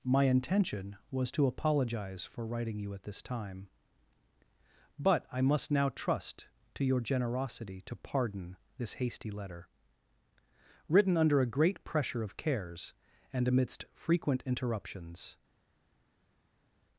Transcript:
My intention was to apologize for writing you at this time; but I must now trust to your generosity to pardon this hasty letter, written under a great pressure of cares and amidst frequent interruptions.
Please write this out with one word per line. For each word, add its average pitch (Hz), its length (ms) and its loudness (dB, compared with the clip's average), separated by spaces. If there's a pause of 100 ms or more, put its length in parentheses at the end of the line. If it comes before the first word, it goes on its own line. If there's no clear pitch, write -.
My 135 200 4
intention 127 720 2 (160)
was 131 220 0
to 143 120 4
apologize 117 800 0
for - 200 -8
writing 113 340 -2
you 101 140 -4
at 98 100 -10
this - 180 -8
time; 98 460 -6 (1300)
but 151 340 2
I 127 100 -2
must 139 280 2
now 143 200 2
trust - 580 -4 (280)
to - 80 -2
your 131 180 2
generosity 120 800 -2
to - 140 -8
pardon 98 640 -4 (200)
this 120 160 -4
hasty 120 360 -4
letter, 98 380 -8 (1200)
written 180 280 6
under 151 220 6
a 131 60 4
great 147 380 0
pressure 127 400 -2
of 104 140 -8
cares 95 560 -4 (380)
and 123 160 2
amidst 127 460 2
frequent 151 520 0
interruptions. 104 920 -4 (1600)